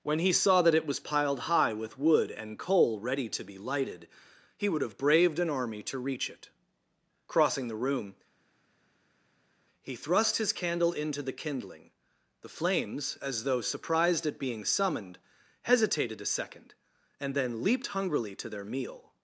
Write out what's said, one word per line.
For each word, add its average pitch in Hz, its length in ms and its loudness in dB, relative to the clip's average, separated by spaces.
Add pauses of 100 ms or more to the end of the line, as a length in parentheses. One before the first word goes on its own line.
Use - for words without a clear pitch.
When 151 160 0
he 180 140 4
saw 190 300 6
that 160 120 8
it 160 120 2
was 139 120 -2
piled 147 420 0
high 151 320 2
with 110 260 -6
wood 135 320 4
and 107 280 -10
coal 147 400 4
ready 123 300 -2
to - 140 -6
be 95 160 -12
lighted, 107 480 -4 (500)
he 208 100 -2
would 160 140 0
have 117 160 -4
braved 156 400 4
an 170 120 0
army 120 340 -2
to - 160 -6
reach 135 300 -4
it. - 200 -18 (760)
Crossing 139 400 2
the 113 80 -4
room, 117 400 -2 (1700)
he 131 140 -8
thrust 185 420 2
his 214 140 0
candle 170 400 0
into 147 300 -4
the 127 100 -4
kindling. 104 600 -6 (500)
The - 80 -14
flames, 143 720 -2
as 123 220 -4
though 127 180 2
surprised 165 640 0
at 147 140 -2
being 117 260 -4
summoned, 123 520 -2 (460)
hesitated 143 580 0
a 98 40 -8
second - 480 -6 (480)
and 139 120 -4
then 123 300 -2
leaped 240 240 0
hungrily 143 480 -2
to - 140 -10
their 101 140 -6
meal. 110 480 -6 (120)